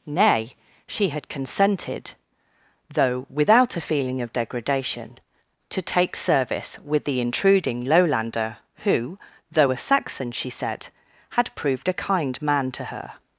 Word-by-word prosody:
Nay, 150 - +3 0.3
she 200 -3 0
had 150 0 -7
consented, 185 +8 0 0.8
though 125 0 +1
without 215 - +5
a - - -3
feeling 130 -5 -2
of 120 -1 -6
degradation, 125 +3 -2 0.5
to 190 - -2
take 180 0 +1
service 130 -2 +1
with 150 0 -1
the 130 -4 0
intruding 125 -1 +2
Lowlander, 120 -8 +2 0.2
who, 180 - -1 0.3
though 155 -5 +5
a 130 - -1
Saxon, 135 - 0
she 125 - -3
said, - - -4 0.4
had 240 0 0
proved 140 +3 -2
a 185 - +3
kind 160 -10 -1
man 145 -3 +1
to - - -5
her. - - -10
140 Hz, 135 wpm, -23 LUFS, 125-180 Hz, 0.8 s, without